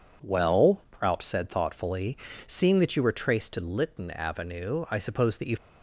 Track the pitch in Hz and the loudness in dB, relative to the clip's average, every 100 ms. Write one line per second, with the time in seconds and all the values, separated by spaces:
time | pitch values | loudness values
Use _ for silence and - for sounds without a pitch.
0 | - - 98 95 85 92 160 196 _ - | -20 -18 -2 2 4 6 6 4 _ -4
1 | 98 85 - 92 90 92 80 - 87 92 | -2 -2 -2 -4 -2 -2 -4 -4 -4 -4
2 | 98 139 - - - - 180 190 175 - | -4 -8 -14 -18 -8 2 4 6 4 4
3 | 120 - - 113 - - 85 101 160 - | 2 2 0 0 0 -6 -4 -2 -2 -4
4 | 90 - 80 - 87 87 90 151 160 107 | -10 -6 -6 -6 -8 -8 -4 -4 -4 -4
5 | - 113 120 - 127 113 - - | -2 2 0 0 -4 -6 -6 -20